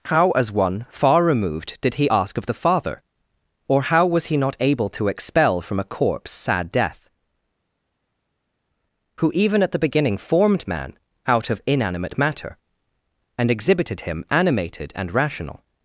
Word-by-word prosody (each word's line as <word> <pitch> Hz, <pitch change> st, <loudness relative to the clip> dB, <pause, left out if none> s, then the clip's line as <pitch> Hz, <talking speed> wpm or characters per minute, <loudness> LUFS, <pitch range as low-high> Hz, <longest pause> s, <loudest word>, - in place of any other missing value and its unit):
How 170 Hz, +3 st, +4 dB
as 125 Hz, -8 st, +1 dB
one 100 Hz, +2 st, -1 dB
far 145 Hz, +5 st, +4 dB
removed 100 Hz, -, -1 dB
did -, -, -1 dB
He -, -, +2 dB
ask -, -, +1 dB
of -, -, -5 dB
the -, -, -2 dB
Father, -, -, -1 dB, 0.6 s
or 135 Hz, 0 st, +2 dB
how 165 Hz, +5 st, +4 dB
was 170 Hz, -2 st, +1 dB
He 155 Hz, -, -1 dB
not 135 Hz, -1 st, -1 dB
able 130 Hz, -6 st, +1 dB
to 105 Hz, -2 st, -3 dB
expel 90 Hz, -2 st, +2 dB
from 95 Hz, +4 st, -6 dB
a 100 Hz, -, -2 dB
corpse -, -, -2 dB
sad 90 Hz, -2 st, 0 dB
death, -, -, -2 dB, 2.1 s
Who 160 Hz, -1 st, 0 dB
even 210 Hz, +2 st, +2 dB
at 185 Hz, -, +1 dB
the 175 Hz, -, -1 dB
beginning 150 Hz, -9 st, +1 dB
formed 190 Hz, -, +2 dB
man 80 Hz, -8 st, -6 dB, 0.3 s
out 120 Hz, -2 st, +1 dB
of 110 Hz, -4 st, -3 dB
inanimate 105 Hz, -10 st, -2 dB
matter, 145 Hz, +1 st, -2 dB, 0.8 s
and 120 Hz, 0 st, +1 dB
exhibited 175 Hz, -, +1 dB
him 85 Hz, -1 st, -7 dB
animated 115 Hz, -, 0 dB
and 95 Hz, -3 st, -7 dB
rational? 125 Hz, -, -3 dB
130 Hz, 155 wpm, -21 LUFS, 95-165 Hz, 2.1 s, How